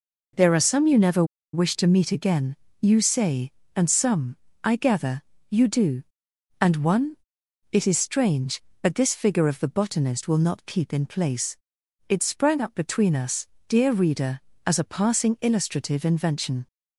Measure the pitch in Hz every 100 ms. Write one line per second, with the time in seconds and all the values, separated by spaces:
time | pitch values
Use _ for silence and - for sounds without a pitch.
0 | _ _ _ - 180 165 - 269 311 262
1 | 185 180 165 _ _ 160 175 - 180 185
2 | 170 147 190 160 135 143 - _ 202 220
3 | 208 - 190 131 127 _ _ - 170 -
4 | 254 190 123 135 - _ 220 233 277 202
5 | 131 131 _ - _ 208 247 247 185 131
6 | - _ _ _ _ _ 185 156 151 208
7 | 294 311 _ _ _ _ _ 208 196 175
8 | - 277 233 143 131 - - - 185 170
9 | 254 - 220 180 156 143 147 196 202 160
10 | 135 123 - 156 165 - - 196 143 143
11 | 143 - 160 123 - - _ _ _ _
12 | _ 190 - - 285 311 220 - 160 -
13 | 202 143 127 - - - _ 226 269 214
14 | 175 143 131 135 - - - 175 156 -
15 | 208 233 226 226 233 226 - 147 - 143
16 | 165 165 170 147 - 127 127 _ _